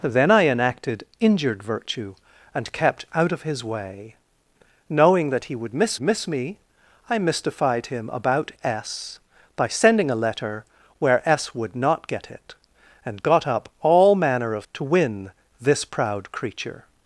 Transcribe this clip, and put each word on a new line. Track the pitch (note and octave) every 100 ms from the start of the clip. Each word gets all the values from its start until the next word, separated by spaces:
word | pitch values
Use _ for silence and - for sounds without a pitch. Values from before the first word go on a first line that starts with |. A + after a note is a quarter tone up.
Then | C#3 A#2+ D3
I | A3 D#3+
enacted | A#2+ B2 - - A2 - _
injured | A3 G3+ C#3 G2+
virtue, | G2+ G#2+ - - G2+ F#2+ _ _ _
and | C#3+ A2+
kept | - D#3 - -
out | - F3
of | E3+
his | D#3 C3+
way, | A#2 A2 G2 G2 A2 _ _ _ _ _ _ _ _
knowing | D3+ D#3+ F#3 D3+
that | B2+
he | -
would | B2+ A2+
miss | C3 G#3+ -
miss | D3 A3+ -
me, | C#3+ C3 G#3 _ _ _ _ -
I | A3+
mystified | F3 - D3+ - C#3 A#2+ -
him | B2 A2+
about | A#2+ B2+ C3+ - -
S. | C3+ A2 - - - - _ _ _ -
by | A#2+
sending | - A3 A3+ D#3
a | A2+
letter | A2+ - A2 G#2+ - _ _ _
where | C#3+ B2 D#3+
S. | D3+ -
would | B2 A2
not | B2 C3+ D#3+ -
get | A2 -
it, | A2+ - - _ _ _ _ -
and | G2+
got | - D#3+ D3
up | A2+ - _
all | D#3 F3 G3
manner | G3+ D#3 B2+ A#2
of | A2 -
to | -
win | C#3 F3+ C#3+ G2+ F#2+ _ _ _
this | B2 D3
proud | - - A#2 G2+ F#2+
creature. | - A2+ - - E2+ _ _